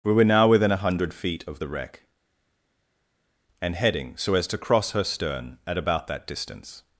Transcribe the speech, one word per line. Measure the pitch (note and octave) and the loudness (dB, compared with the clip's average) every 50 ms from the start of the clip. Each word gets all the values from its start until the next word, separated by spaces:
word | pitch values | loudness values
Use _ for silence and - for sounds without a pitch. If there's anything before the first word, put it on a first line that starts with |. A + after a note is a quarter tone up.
| _ | _
We | G#2 G#2+ | 2 4
were | A2+ A2+ | 6 6
now | G#2+ A2 A2 A2+ | 6 6 6 6
within | A2+ A2+ G#2 G#2+ G2+ | 6 6 6 6 4
a | G2 F#2 G#2 | 2 0 0
hundred | F#2+ F2+ F2 F2+ E2 - | -2 0 0 -2 -4 -4
feet | - - F2+ E2+ E2 - | -6 -6 -6 -6 -6 -8
of | F2 D2+ | -12 -10
the | D2 D#2 | -8 -8
wreck, | C#2 C#2+ C#2 C2 - - - _ _ _ _ _ _ _ _ _ _ _ _ _ _ _ _ _ _ _ _ _ _ _ _ _ _ _ _ _ _ _ _ | -8 -6 -8 -8 -10 -14 -20 _ _ _ _ _ _ _ _ _ _ _ _ _ _ _ _ _ _ _ _ _ _ _ _ _ _ _ _ _ _ _ _
and | F2+ F2 E2+ | -6 -4 -4
heading | E2 A#2+ A2+ F2 D#2 C2 B1 - | 0 0 0 0 0 -8 -8 -10
so | - - - G2 | -8 -2 0 0
as | F#2 F2 | 0 0
to | - - | -2 -8
cross | - - - B2 A2 G#2 - | -8 0 2 2 2 2 0
her | - G#2 F#2+ | -2 -2 -2
stern | - - - F#2 D2+ C#2 B1+ B1 B1 - _ _ | -2 -4 -6 -4 -4 -4 -6 -8 -12 -16 _ _
at | E2+ F2 | -6 -6
about | F2 D#2 F2 E2+ D#2 - | -4 -2 -2 -2 -2 -2
that | - D2 C2+ - | -6 -10 -10 -8
distance. | - D2 - - - G1+ - - - - - _ _ _ | -12 -12 -10 -10 -12 -14 -18 -18 -20 -20 -20 _ _ _